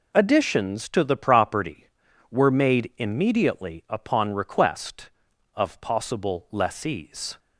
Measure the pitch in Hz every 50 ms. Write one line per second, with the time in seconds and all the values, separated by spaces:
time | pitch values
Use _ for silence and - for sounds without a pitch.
0 | _ _ - 208 208 202 277 311 - - - 120 98 95 98 110 - - - 185
1 | 156 131 139 - - - 127 117 107 - - 104 92 82 71 - _ _ _ _
2 | _ _ _ _ _ _ 117 123 139 139 131 135 139 131 127 123 113 - _ -
3 | 123 104 104 131 185 233 220 170 165 127 - _ 92 90 80 82 _ _ 110 110
4 | _ - 131 113 104 104 101 101 98 - - - 165 92 78 - - - - -
5 | - - _ _ _ _ _ _ _ _ _ 107 101 92 - _ - - 117 110
6 | - - 123 107 98 101 92 85 _ _ - 104 95 87 - - - 160 143 87
7 | 73 _ - - - - - _ _ _ _